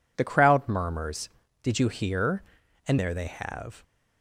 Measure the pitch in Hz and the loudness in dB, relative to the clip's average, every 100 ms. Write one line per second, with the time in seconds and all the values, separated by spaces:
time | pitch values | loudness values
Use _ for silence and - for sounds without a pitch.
0 | _ - 131 - 143 139 - 98 87 82 | _ -6 0 6 6 6 2 -4 -2 -4
1 | 78 76 - _ _ _ - 113 123 - | -6 -8 -12 _ _ _ -4 0 0 0
2 | 98 92 113 196 - _ _ _ - 135 | -4 0 -2 -2 -8 _ _ _ -2 0
3 | 90 87 85 - - - 120 - _ _ | 0 -4 -8 -8 -10 -10 -12 -16 _ _
4 | _ _ | _ _